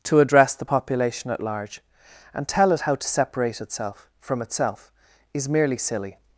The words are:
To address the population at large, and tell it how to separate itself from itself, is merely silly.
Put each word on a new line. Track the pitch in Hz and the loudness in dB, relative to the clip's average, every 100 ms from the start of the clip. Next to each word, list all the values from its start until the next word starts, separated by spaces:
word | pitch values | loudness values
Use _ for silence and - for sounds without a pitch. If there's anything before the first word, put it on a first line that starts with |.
To | - 151 | 4 4
address | 135 139 131 | 6 6 6
the | - | 2
population | - 135 - 127 123 - 127 | -2 -2 -2 -2 -2 -4 -8
at | 113 | -6
large, | 107 107 104 - _ _ - - - | -4 -6 -8 -14 _ _ -20 -20 -12
and | - 143 | -10 -4
tell | - 190 | 2 4
it | 160 | 4
how | - | 0
to | 135 - | -4 -2
separate | - 131 - 120 107 | -2 -2 -2 -4 -4
itself | 104 - 107 - _ _ | -12 -8 -8 -10 _ _
from | - 127 | -6 -6
itself, | 113 - 123 98 - _ _ _ _ | -6 -2 -4 -4 -20 _ _ _ _
is | 147 135 | -8 -2
merely | 151 147 123 | 0 0 -2
silly. | - 110 98 - _ | -4 -6 -8 -14 _